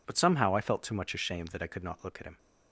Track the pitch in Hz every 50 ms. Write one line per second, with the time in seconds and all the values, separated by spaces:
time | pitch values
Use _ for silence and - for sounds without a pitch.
0 | _ - - - - 180 180 139 117 98 95 104 - - 110 - - - 110 101
1 | 90 - - 101 - - 90 85 85 82 - 87 85 82 - 95 90 87 85 -
2 | - 92 - - - 80 82 _ _ _ _ _ _ _